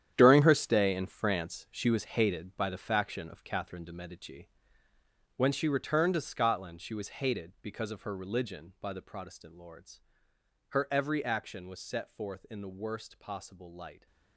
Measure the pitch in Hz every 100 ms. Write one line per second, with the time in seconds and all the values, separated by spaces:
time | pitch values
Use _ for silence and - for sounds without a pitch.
0 | _ - 123 147 147 147 - 110 98 92
1 | 92 - 107 92 82 - - - 120 110
2 | - - 107 85 92 - 98 92 - 107
3 | 101 - 82 - - 95 85 87 85 85
4 | 87 85 - 71 - _ _ _ _ _
5 | _ _ _ - 131 139 156 139 - 156
6 | 175 170 - - 113 98 90 85 - 107
7 | 98 - 135 104 85 - 107 98 107 104
8 | - 95 92 117 123 85 85 - 101 92
9 | - 104 90 - 80 85 85 80 - -
10 | _ _ _ _ _ _ _ 139 - 139
11 | 139 151 127 110 - 107 92 92 - 117
12 | 104 - 101 92 - 104 98 95 110 110
13 | - - - 98 - 90 87 87 82 76
14 | _ _ _